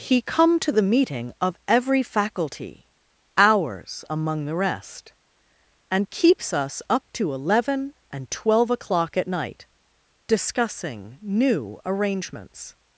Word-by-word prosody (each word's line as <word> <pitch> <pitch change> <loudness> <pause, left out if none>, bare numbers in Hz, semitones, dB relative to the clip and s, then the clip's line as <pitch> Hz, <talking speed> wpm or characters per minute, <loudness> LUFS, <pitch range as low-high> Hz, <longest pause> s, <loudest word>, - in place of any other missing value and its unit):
He 250 -2 +2
come 330 +6 +4
to 300 - +1
the 215 - +4
meeting 195 - +1
of 185 -1 -1
every 265 +2 +4
faculty, 205 - -4 0.5
ours 200 -6 +3
among 155 -1 -3
the 155 +3 -4
rest, 195 +2 -4 0.8
and 190 +1 +1
keeps 345 +2 +3
us 140 0 -2
up 255 +5 +1
to 205 - -2
eleven 240 - 0 0.2
and 135 -2 -10
twelve 225 +2 +2
o'clock 175 -9 -1
at 185 0 -1
night 185 -1 -6 0.6
discussing 170 - -2
new 220 +4 0
arrangements. 195 0 -5
200 Hz, 120 wpm, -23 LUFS, 160-245 Hz, 0.8 s, come